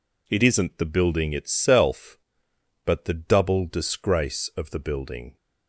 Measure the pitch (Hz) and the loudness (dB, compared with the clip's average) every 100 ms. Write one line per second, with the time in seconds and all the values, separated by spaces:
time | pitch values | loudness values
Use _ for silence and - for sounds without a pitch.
0 | _ _ _ 104 120 113 87 - 82 90 | _ _ _ 2 4 4 -2 -2 -2 2
1 | 90 80 78 73 - - - 123 73 - | 2 2 -2 -4 -6 -2 4 4 4 -2
2 | - - _ _ _ _ _ _ - 85 | -16 -20 _ _ _ _ _ _ -2 -2
3 | - 82 - 101 95 95 85 87 - - | -2 -8 2 2 4 -2 -2 -6 -6 -6
4 | - 85 69 - - - 82 - 73 69 | -2 0 -2 -6 -10 -10 -10 -8 -6 -6
5 | 65 62 60 _ _ _ | -6 -12 -14 _ _ _